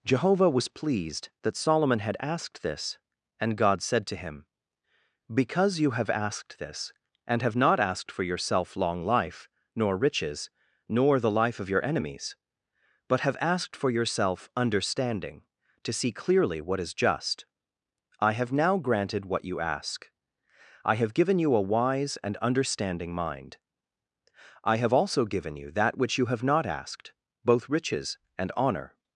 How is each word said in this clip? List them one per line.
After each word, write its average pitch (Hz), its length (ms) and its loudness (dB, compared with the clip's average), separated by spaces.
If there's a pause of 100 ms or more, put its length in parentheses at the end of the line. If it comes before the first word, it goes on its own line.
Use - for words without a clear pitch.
Jehovah 180 460 4
was 127 180 2
pleased 95 600 -4 (140)
that 107 140 0
Solomon 151 420 2
had 104 200 -4
asked 160 440 -8
this; - 340 -6 (420)
and 110 180 -2
God 98 240 4
said 110 260 -2
to - 80 -6
him, 80 320 -12 (840)
"Because 170 480 2
you 147 120 4
have 113 180 -2
asked - 480 -2
this - 340 -10 (360)
and 120 160 0
have 113 120 0
not 143 240 4
asked 95 320 -2
for - 120 -4
yourself 90 520 -2
long 87 300 -2
life 104 420 0 (280)
nor 104 200 2
riches 90 540 -2 (380)
nor 131 320 4
the 113 120 4
life 113 280 2
of 95 100 -6
your 95 160 2
enemies, 107 500 -4 (720)
but 127 120 2
have 139 200 0
asked 175 360 -2
for 135 160 0
yourself 113 680 0
understanding 104 840 -2 (400)
to 117 100 -4
see 120 180 0
clearly 123 500 0
what 92 180 -2
is 85 140 -6
just, - 520 0 (760)
I 107 140 4
have 120 180 -2
now 160 260 2
granted 107 480 -2
what 92 200 -2
you 90 140 -4
ask; 80 520 -6 (720)
I 110 120 2
have 110 180 0
given 180 240 2
you 156 160 4
a 101 140 4
wise 131 560 0
and 101 140 -4
understanding 98 760 -2
mind. 76 440 -6 (1040)
I 113 140 2
have 117 160 2
also 147 320 2
given 82 320 -4
you 71 140 -12
that 104 240 2
which 120 220 0
you 127 80 2
have 113 160 -2
not 143 240 2
asked, - 480 -8 (320)
both 120 240 4
riches 131 480 -4 (180)
and 90 220 -4
honor." 98 380 -2 (200)